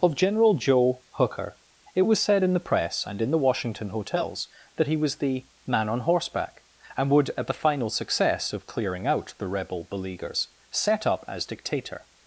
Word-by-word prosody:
Of 175 Hz, -4 st, +5 dB
General 210 Hz, +4 st, +5 dB
"Joe" 125 Hz, -1 st, +3 dB
Hooker, -, -, -2 dB, 0.3 s
it 185 Hz, -, +3 dB
was 220 Hz, +2 st, +4 dB
said 200 Hz, -2 st, +4 dB
in 185 Hz, 0 st, +3 dB
the 180 Hz, -, +3 dB
press 85 Hz, -, 0 dB
and 100 Hz, +1 st, -8 dB
in 115 Hz, +6 st, 0 dB
the 160 Hz, -, +4 dB
Washington 120 Hz, -6 st, 0 dB
hotels 105 Hz, -1 st, -3 dB, 0.3 s
that 160 Hz, -, +2 dB
he 155 Hz, +2 st, +1 dB
was 150 Hz, -2 st, 0 dB
the 130 Hz, -3 st, -2 dB, 0.2 s
"Man 110 Hz, -4 st, +1 dB
on 120 Hz, +3 st, -1 dB
Horseback," 170 Hz, +2 st, -1 dB, 0.3 s
and 135 Hz, +1 st, 0 dB
would, 145 Hz, 0 st, +5 dB
at -, -, -4 dB
the -, -, 0 dB
final 145 Hz, -8 st, +1 dB
success -, -, +1 dB
of -, -, -7 dB
clearing 90 Hz, -1 st, -4 dB
out -, -, 0 dB
the 100 Hz, -, -4 dB
rebel 95 Hz, -3 st, -5 dB
beleaguers, 95 Hz, -2 st, -4 dB, 0.2 s
set 215 Hz, 0 st, +2 dB
up -, -, 0 dB
as -, -, -5 dB
dictator. -, -, -6 dB
135 Hz, 185 wpm, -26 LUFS, 110-170 Hz, 0.3 s, Of